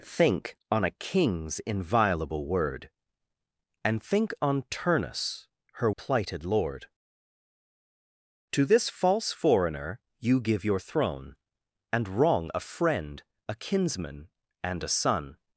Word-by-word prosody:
Think - - +1
on 110 -1 +3
a 85 - +2
king's 95 - -1
inviolable 95 -7 +1
word; - - -2 0.9
And 110 +1 +1
think 205 - +1
on 140 -2 +1
Turnus, 170 -4 -1 0.3
her - - +1
plighted - - -2
lord: - - -1 1.6
To 140 - +3
this 225 - +5
false 190 +4 +2
foreigner 85 - +1 0.2
you 130 +1 +3
give 110 -2 0
your 105 -3 +1
throne, 90 - -3 0.6
And 115 -1 +1
wrong 100 - +3
a - - -1
friend, 75 -2 -2 0.3
a 105 - -4
kinsman, 90 - -3 0.3
and 90 -2 -4
a - - -4
son. 70 -1 +1
110 Hz, 115 wpm, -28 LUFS, -, 1.6 s, this